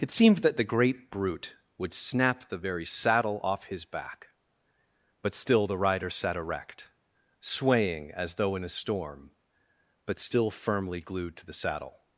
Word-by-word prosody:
It - - -1
seemed 225 -3 +9
that 160 -3 +3
the 115 - +4
great 125 +4 +1
brute 100 -2 -4 0.2
would - - -6
snap 125 0 +2
the - - -6
very 90 -2 -4
saddle 110 +2 +2
off 95 +1 -2
his 95 -4 -7
back, 80 - -10 0.9
but - - -2
still 105 -2 +4
the 100 -2 -3
rider 95 -1 +1
sat 85 0 -1
erect, 85 0 -8 0.5
swaying 100 - +1
as 85 -1 -5
though 100 -1 0
in 95 - -5
a 90 - -7
storm, 70 -4 -4 0.7
but - - -4
still 115 -3 +1
firmly 95 -4 -3
glued 85 -1 -7
to - - -14
the - - -14
saddle. - - -4
100 Hz, 165 wpm, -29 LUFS, 90-115 Hz, 0.9 s, seemed